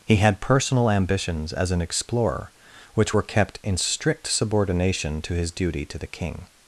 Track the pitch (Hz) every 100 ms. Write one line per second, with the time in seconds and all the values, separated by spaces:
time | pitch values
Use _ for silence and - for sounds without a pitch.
0 | - 107 107 95 - 131 - 127 120 101
1 | 90 95 - 82 78 - 90 90 85 -
2 | - 120 107 64 - _ - - - -
3 | 104 107 - 110 95 - 110 90 - -
4 | 156 151 - - 110 104 98 87 92 92
5 | 76 76 - 87 82 - 90 78 71 78
6 | 80 - 90 - 90 _